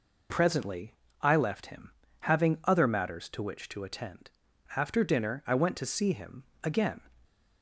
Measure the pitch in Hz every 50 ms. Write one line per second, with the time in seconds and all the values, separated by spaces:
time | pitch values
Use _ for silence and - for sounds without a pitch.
0 | _ _ _ _ _ _ - - 170 175 165 147 - 101 95 87 95 110 _ _
1 | _ _ _ _ - 143 156 160 127 104 98 - - - - - - - _ _
2 | _ _ _ _ - - 160 151 170 165 160 160 - - 190 175 147 120 113 101
3 | 92 90 85 85 - - - - 104 104 - - - - - 104 98 95 - -
4 | 120 95 87 - - - _ _ _ _ _ _ _ - - 135 147 - - 233
5 | 220 160 165 123 107 107 120 139 _ - 127 131 160 185 - - 135 - - -
6 | 208 202 180 98 87 87 - 127 - _ _ _ - 160 156 220 214 143 90 -
7 | - - - - - _ _ _ _ _ _ _